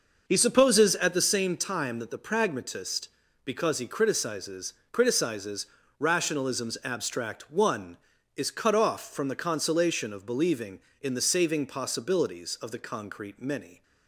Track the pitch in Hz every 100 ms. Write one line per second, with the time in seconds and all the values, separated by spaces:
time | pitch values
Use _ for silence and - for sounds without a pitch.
0 | _ _ _ 185 247 254 269 208 208 185
1 | 180 175 - 202 190 165 - 185 135 117
2 | 117 - - 220 214 131 - 101 92 -
3 | - _ _ _ - 127 170 139 120 -
4 | 220 165 127 104 98 92 90 _ _ -
5 | 247 - 131 107 101 101 - _ _ _
6 | 151 170 - 147 131 117 113 - 131 120
7 | - 139 113 101 - 160 208 117 90 87
8 | _ _ _ - 135 - 226 208 202 101
9 | - - 139 123 175 156 - 165 170 -
10 | 113 101 101 123 175 131 104 92 _ _
11 | 139 123 - 180 170 156 135 143 127 -
12 | 117 185 123 87 85 - 117 117 - 113
13 | 104 - 101 98 127 135 87 87 _ _